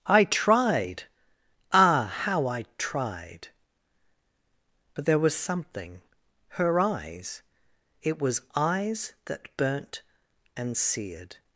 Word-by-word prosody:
I 210 Hz, +2 st, +8 dB
tried! 215 Hz, -, +2 dB, 0.7 s
Ah, 165 Hz, -, +6 dB
how 175 Hz, -10 st, 0 dB
I 120 Hz, -2 st, -5 dB
tried! -, -, -6 dB, 1.4 s
But 145 Hz, -, -8 dB
there 155 Hz, -1 st, +4 dB
was 155 Hz, 0 st, +3 dB
something 100 Hz, -, -5 dB, 0.5 s
her 175 Hz, 0 st, +1 dB
eyes, 90 Hz, -, -4 dB, 0.6 s
it 155 Hz, 0 st, -3 dB
was 125 Hz, -4 st, 0 dB
eyes 195 Hz, +9 st, -1 dB
that -, -, -10 dB
burnt 140 Hz, 0 st, -3 dB, 0.5 s
and 120 Hz, -1 st, -6 dB
seared! 90 Hz, -7 st, -2 dB
150 Hz, 100 wpm, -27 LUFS, 115-185 Hz, 1.4 s, I